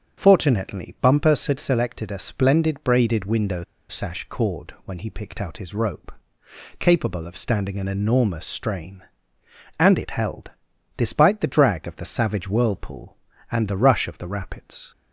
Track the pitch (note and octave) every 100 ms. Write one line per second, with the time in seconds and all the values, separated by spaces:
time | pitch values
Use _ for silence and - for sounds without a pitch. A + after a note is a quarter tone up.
0 | _ _ G3 F#3+ D3 G#2+ - G2 - -
1 | B2+ D3 D#3+ D3 - C3 - A#2+ A#2+ -
2 | G2+ G2 - - C3 D#3 D#3+ C#3+ - B2
3 | A#2 A2+ F#2+ A2+ G2+ F2+ E2+ _ _ -
4 | F2 E2+ - - A2 D#2 D2+ - - F2+
5 | G#2+ - A2+ - F2+ - E2+ G2 A2+ D#2+
6 | - - _ _ _ - - - - F3
7 | A2 F2 E2 - - A2 G2 G2 F#2+ G2
8 | G#2 B2+ A2+ D#2+ - - A#2 F#2+ D#2+ F#2+
9 | - _ _ _ _ - - - F3+ G3
10 | - - G#2+ - - _ _ _ _ -
11 | A#2+ - D#3+ G#3+ D3 - C3 E2+ - -
12 | - - A2 G2 F#2 G#2+ A#2+ G2 - C2
13 | - _ _ _ - A#2 G2+ F#2+ C3 A2
14 | - - F2 G2 - - _ - - _
15 | _